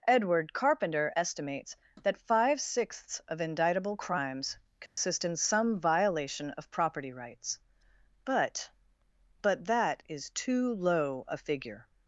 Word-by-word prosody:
Edward 175 -10 +5
Carpenter 170 - +2
estimates 155 -5 -2 0.3
that 195 - +2
five 240 +5 +4
sixths 235 -4 -2
of 160 +1 -6
indictable 175 +5 +1
crimes 135 -6 -2 0.2
consist 180 -1 -1
in 170 -1 -1
some 215 +4 +3
violation 160 -4 +2
of 155 - -13
property 155 -6 -1
rights; 120 -1 -6 0.6
but - - 0 0.7
but 200 -3 +2
that 230 0 +2
is 150 -4 -8
too 250 -1 0
low 165 - +1
a - - -4
figure. 130 -8 -6
170 Hz, 120 wpm, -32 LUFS, 150-210 Hz, 0.7 s, Edward